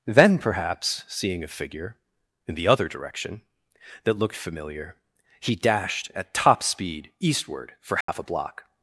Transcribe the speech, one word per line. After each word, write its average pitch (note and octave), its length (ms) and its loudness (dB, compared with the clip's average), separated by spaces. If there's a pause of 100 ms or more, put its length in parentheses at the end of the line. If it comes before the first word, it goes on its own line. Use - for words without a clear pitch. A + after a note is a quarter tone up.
Then, D#3+ 340 8
perhaps F#2 680 -2
seeing F2+ 360 -4
a D2+ 40 -10
figure, D2+ 500 -10 (500)
in E2 80 -6
the E2 120 0
other G#2 200 4
direction, C#2+ 560 -10 (600)
that A2 140 2
looked G#2+ 180 0
familiar, D#2 600 -10 (440)
he A#2+ 160 -2
dashed G#2 600 0
at - 180 -8
top - 300 4
speed, D#2+ 580 -6
eastward, D2+ 600 -2
for - 160 -2
half - 220 -4
a D#2+ 40 -8
block. - 460 -8 (140)